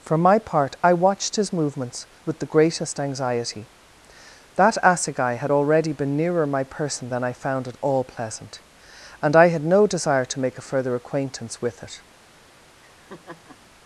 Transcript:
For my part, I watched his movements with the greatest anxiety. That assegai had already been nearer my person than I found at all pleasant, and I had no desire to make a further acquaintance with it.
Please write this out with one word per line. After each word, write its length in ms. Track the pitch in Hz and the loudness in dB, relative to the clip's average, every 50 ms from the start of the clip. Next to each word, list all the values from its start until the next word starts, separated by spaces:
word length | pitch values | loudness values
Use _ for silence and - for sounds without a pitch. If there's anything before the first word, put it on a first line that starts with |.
For 160 | - - 160 | -2 0 0
my 220 | 156 175 180 202 220 | 4 6 6 4 4
part, 360 | - - - 156 139 127 - - - | 2 0 0 0 0 0 -2 2 2
I 100 | 175 180 | 4 4
watched 420 | 170 175 190 196 - - - - | 4 4 2 2 0 -6 -6 -2
his 180 | 220 202 - 196 | -4 -2 -2 0
movements 540 | 170 151 147 139 143 127 120 - - - - - - - | -2 -2 -2 -2 -6 -8 -8 -10 -14 -16 -18 -20 -10 -8
with 140 | 165 151 - | -8 -6 -6
the 140 | 147 135 | -6 0
greatest 480 | - 156 156 165 165 - 165 - - - | 4 4 4 4 2 -2 -8 -8 -6 -6
anxiety. 680 | 143 139 135 135 135 123 123 120 117 - - 107 117 - _ - - - - - - - - - - - - - - _ _ | -6 -6 -4 -4 -2 -2 -2 -2 -4 -6 -10 -12 -16 -16 _ -20 -20 -20 -20 -20 -20 -20 -20 -20 -20 -20 -20 -20 -20 _ _
That 220 | - 185 220 - - | 4 4 4 4 4
assegai 520 | - 185 180 170 - 165 139 - 131 123 120 | 2 2 2 2 -2 -6 -2 -2 -2 -2 -2
had 180 | 117 139 139 | -2 -2 0
already 400 | 143 143 143 147 156 160 160 165 | 2 2 2 4 2 2 2 0
been 240 | 147 135 143 139 143 | -4 -4 -2 -2 0
nearer 300 | 147 160 175 180 170 151 | 0 -2 0 0 0 0
my 180 | 143 139 135 135 | 0 -2 -4 -4
person 460 | - - - 156 139 - - 131 120 | -6 -6 -6 -6 -6 -4 -8 -8 -6
than 160 | 127 123 123 | -6 -4 -4
I 80 | 123 | -4
found 340 | 123 - - 143 135 131 127 | -6 -6 -6 -4 -4 -4 -6
at 100 | 127 120 - | -8 -10 -6
all 240 | - 143 135 131 127 | -4 -2 0 0 -2
pleasant, 580 | - - - 117 110 - - 107 107 - - _ _ _ _ - - - - - - - - | -4 -8 -10 -10 -8 -10 -14 -14 -18 -18 -20 _ _ _ _ -20 -20 -20 -20 -20 -20 -10 -2
and 140 | - 151 147 | -2 4 6
I 120 | 160 170 175 | 8 8 8
had 160 | 165 156 147 | 4 0 0
no 220 | 160 180 202 208 | 2 4 4 4
desire 400 | 190 185 160 - 160 139 131 127 | 4 2 -2 0 0 0 0 0
to 140 | - - 139 | -2 -4 -4
make 180 | 131 127 - - | -4 -4 -4 -8
a 100 | - - | -10 -4
further 260 | - 135 127 131 123 | -4 -2 -2 -2 -4
acquaintance 680 | 123 - - - 143 139 131 - - 117 113 - - | -4 -6 -6 -4 -4 -4 -4 -8 -12 -12 -14 -10 -6
with 200 | - 120 - - | -6 -6 -6 -8
it. 200 | - - - - - _ - - - _ _ - - - _ - - - _ _ - - - - - - 190 165 - - 170 - - - 131 _ - - _ _ _ | -18 -18 -18 -20 -20 _ -20 -20 -20 _ _ -20 -20 -20 _ -20 -20 -20 _ _ -20 -20 -20 -20 -20 -20 -20 -20 -18 -20 -20 -20 -20 -20 -20 _ -20 -20 _ _ _